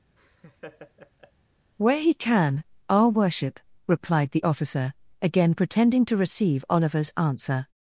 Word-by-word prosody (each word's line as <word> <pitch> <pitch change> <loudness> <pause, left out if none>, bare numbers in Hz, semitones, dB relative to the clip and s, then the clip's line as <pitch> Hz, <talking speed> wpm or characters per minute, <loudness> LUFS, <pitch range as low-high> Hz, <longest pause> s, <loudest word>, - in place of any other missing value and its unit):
"Where 245 +7 +2
he 330 +1 +3
can, 175 - 0 0.3
our 215 +4 +5
worship," 180 - -1 0.3
replied 160 -5 0
the 160 - -2
officer; 145 -4 -1 0.3
again 175 -2 +2
pretending 230 +8 +2
to 225 -1 -1
receive 180 - +1
Oliver's 155 -3 0
answer. 135 -4 -2
170 Hz, 105 wpm, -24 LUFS, 150-215 Hz, 0.3 s, our